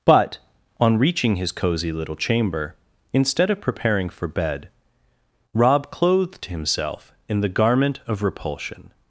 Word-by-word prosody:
But, - - +6 0.4
on 115 -2 +5
reaching 125 - +3
his 90 -2 -2
cozy 85 -2 -2
little 80 -1 -6
chamber, 90 -6 -1 0.4
instead 135 - +3
of 205 -1 0
preparing 105 -7 -1
for - - -7
bed - - -4 0.8
Rob 130 +5 +4
clothed 185 +1 +1
himself 80 -5 -3
in 105 -1 -1
the 100 - 0
Garment 125 +8 +2
of 105 -2 -3
Repulsion. 80 -7 -5
110 Hz, 130 wpm, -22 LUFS, 90-135 Hz, 0.8 s, But